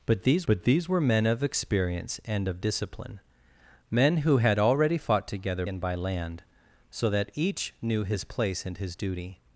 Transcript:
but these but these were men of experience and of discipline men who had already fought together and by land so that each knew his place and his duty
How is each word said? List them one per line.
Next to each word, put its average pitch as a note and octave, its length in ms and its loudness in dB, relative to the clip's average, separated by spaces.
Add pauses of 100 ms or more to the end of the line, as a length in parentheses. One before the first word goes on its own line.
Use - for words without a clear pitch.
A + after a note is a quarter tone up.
but A2 180 0
these E3 240 2
but G#2 200 2
these D#3+ 260 2
were F#3 120 2
men A2 260 4
of A#2 180 2
experience F2+ 800 -2
and G2 220 -2
of F2+ 140 -4
discipline G2+ 580 -6 (720)
men C#3+ 280 4
who C#3+ 200 4
had A2+ 200 4
already C#3+ 400 2
fought G#2 300 0
together F#2 380 -4
and F#2+ 140 -4
by F2+ 160 -2
land F2 460 -4 (480)
so A2+ 200 -2
that G2+ 240 -2
each F3+ 480 -4
knew A2 220 0
his G2 200 -4
place G2 420 -4
and F2 120 -6
his F#2 180 -6
duty F#2 460 -6 (140)